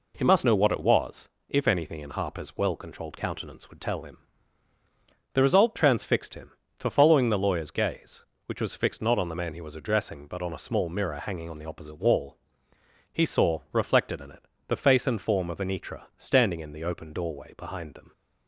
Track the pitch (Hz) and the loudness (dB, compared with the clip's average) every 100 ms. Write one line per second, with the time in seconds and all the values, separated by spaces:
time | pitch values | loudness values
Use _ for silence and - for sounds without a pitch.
0 | _ - 131 185 123 104 104 87 90 101 | _ -2 4 4 6 4 4 2 4 4
1 | 65 - - _ _ 143 127 90 78 80 | 2 -12 -16 _ _ 0 2 0 -2 -8
2 | 73 95 82 - 78 - 98 82 82 - | -6 -4 -4 -6 -10 -2 -2 -2 -8 -10
3 | 80 - 98 82 76 76 - 82 - 87 | -10 -6 -6 -6 -10 -14 -18 -8 -6 -4
4 | 73 - _ _ _ _ _ _ _ _ | -8 -16 _ _ _ _ _ _ _ _
5 | _ _ _ - 135 185 220 - 147 117 | _ _ _ 2 4 6 4 4 2 2
6 | - 127 - 85 - _ _ _ 120 - | 0 -2 -2 -12 -14 _ _ _ -2 4
7 | 151 151 120 101 98 87 80 - 101 - | 6 6 4 2 2 0 -2 -2 -2 -4
8 | - - _ _ - 110 107 - 113 - | -16 -20 _ _ -12 -6 -6 -2 -4 -2
9 | 113 117 87 82 85 82 78 76 76 107 | 0 0 0 -4 -4 -6 -10 -10 -2 -2
10 | - 73 73 90 90 80 - 113 90 92 | -2 -10 -10 -6 -6 -6 -2 -2 0 -2
11 | 92 73 - 92 82 78 78 - 76 78 | -4 -4 -6 -6 -8 -8 -10 -10 -14 -2
12 | 104 90 69 _ _ _ _ _ _ _ | 2 2 -2 _ _ _ _ _ _ _
13 | _ - 165 - 92 80 - 117 104 127 | _ -2 0 4 2 2 -2 -2 2 2
14 | - 73 71 - _ _ - 110 139 131 | 2 -10 -10 -18 _ _ -6 2 4 4
15 | 135 113 - 98 87 85 95 95 - 69 | 2 -2 0 0 0 -4 -4 -4 -6 -12
16 | - _ - 135 110 82 76 76 82 87 | -14 _ 2 4 4 0 -6 -4 -4 -4
17 | 80 85 87 71 - - 87 92 80 - | -6 -6 -4 -6 -12 -14 -10 -8 -8 -12
18 | - _ _ _ | -20 _ _ _